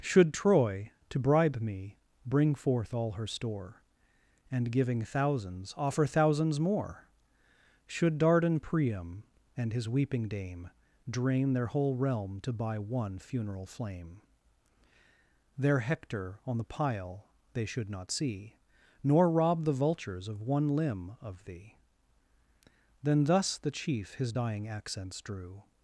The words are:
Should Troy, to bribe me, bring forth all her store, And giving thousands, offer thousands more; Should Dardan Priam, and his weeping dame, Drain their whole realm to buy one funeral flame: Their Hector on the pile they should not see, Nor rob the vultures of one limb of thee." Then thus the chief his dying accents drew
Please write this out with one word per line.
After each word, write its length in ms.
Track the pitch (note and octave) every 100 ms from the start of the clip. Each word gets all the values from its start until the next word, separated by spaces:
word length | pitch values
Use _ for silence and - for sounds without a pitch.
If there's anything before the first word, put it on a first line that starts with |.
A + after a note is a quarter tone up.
Should 300 | - F#3+ E3
Troy, 600 | - G3+ F#3 A2+ G2 G#2 _ _
to 80 | C#3
bribe 420 | B2+ D#3 E3 B2+
me, 380 | A2 F#2+ G2 - _ _
bring 300 | B2 C#3 D3+
forth 360 | C#3+ C#3+ B2 G#2
all 200 | A#2+ A2+
her 160 | G#2+ A2
store, 560 | - A#2+ G#2 F#2 - _ _ _ _ _ _ _
And 220 | B2+ A#2+
giving 320 | B2 B2 A#2+
thousands, 720 | A2 C#3 C#3+ C#3 F#2+ F2+ G2 -
offer 300 | C#3+ D3+ D3
thousands 520 | D#3+ D#3 D3 D#3+ D3
more; 480 | E3 G3+ - - _ _ _ _ _ _ _ _
Should 320 | _ - E3+ D3+
Dardan 440 | D#3+ E3+ E3+ D#3+
Priam, 640 | - E3 C3 G2+ E2+ F#2+ - _ _
and 180 | - A#2
his 140 | A#2 A2+
weeping 400 | C3 C3+ B2+ A2
dame, 440 | G2+ F#2 F2 F2+ _ _ _ -
Drain 460 | A#2+ B2+ C3 C3+
their 140 | B2+ A#2
whole 260 | D3 C#3
realm 480 | B2+ C3+ A#2 F#2+ G2
to 120 | C3
buy 260 | A2 A2+ G#2+
one 400 | G2+ B2 G#2 F#2
funeral 480 | - B2+ G#2 F#2+ F#2+
flame: 560 | - A2 F2+ E2 G2 _ _ _ _ _ _ _ _ _ _ _ _ _
Their 260 | - C#3 C#3
Hector 580 | A2+ D#3+ - G#2+ F#2 G2+ -
on 100 | A#2
the 60 |
pile 640 | G#2+ - D3 G#2+ F2+ F#2 _ _ _
they 140 | B2+ G#2+
should 240 | - G2+
not 180 | G2 F#2
see, 480 | - D3 G2 G#2 _ _ _ _ _
Nor 260 | C#3 D3+ F3+
rob 360 | E3 E3 E3+
the 80 | D#3
vultures 540 | C3 C#3+ E3+ - F#2 G2
of 140 | G#2
one 340 | A2 C#3+ D3
limb 360 | C#3+ D#3+ G2 F2+ A#2
of 240 | A2+ F2+
thee." 320 | - F2 G#2 _ _ _ _ _ _ _ _ _ _ _ _ _
Then 220 | C#3+ D3
thus 340 | C#3+ F#3 F#3+ -
the 120 | D3+
chief 440 | - - A#2+ F#2+
his 180 | - B2
dying 340 | A#2+ A#2 G#2 A2
accents 540 | G#2+ - - F#2+ -
drew 440 | - G2 F2+ G2 - _